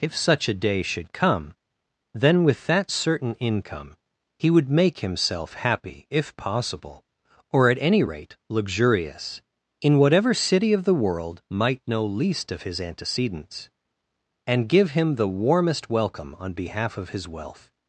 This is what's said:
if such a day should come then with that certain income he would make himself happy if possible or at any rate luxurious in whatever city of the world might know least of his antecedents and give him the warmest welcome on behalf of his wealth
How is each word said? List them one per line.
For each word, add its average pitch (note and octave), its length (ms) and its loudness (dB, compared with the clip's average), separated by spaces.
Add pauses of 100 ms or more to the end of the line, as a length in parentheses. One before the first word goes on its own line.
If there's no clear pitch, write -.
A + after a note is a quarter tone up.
if D#3 160 -4
such - 320 0
a A2 60 -2
day G2 260 0
should - 320 -8
come F2+ 400 0 (580)
then D#3+ 320 4
with C#3+ 220 2
that F#3 240 0
certain C#3+ 460 -2
income F#2 580 -4 (420)
he D#3 140 2
would E3 180 6
make D#3+ 320 2
himself F2+ 540 -4
happy - 560 -4
if D3 260 -4
possible G2 680 -6 (480)
or B2+ 180 6
at B2 100 2
any F3+ 240 4
rate D#2 360 -6 (100)
luxurious G2+ 920 0 (400)
in D3 180 6
whatever F3 340 6
city G3 380 0
of G3 140 0
the G3 80 4
world F2 560 -2
might A#2 360 0
know A2 200 -2
least A2+ 440 -4
of F2 120 -8
his F2+ 180 -8
antecedents F2 920 -8 (800)
and B2 220 0
give F3 220 4
him D#3 240 0
the A2 120 2
warmest C#3+ 640 0
welcome G2 500 -2
on F#2 140 -8
behalf G2 440 -6
of F#2+ 120 -10
his F2+ 180 -8
wealth D#2+ 420 -14 (180)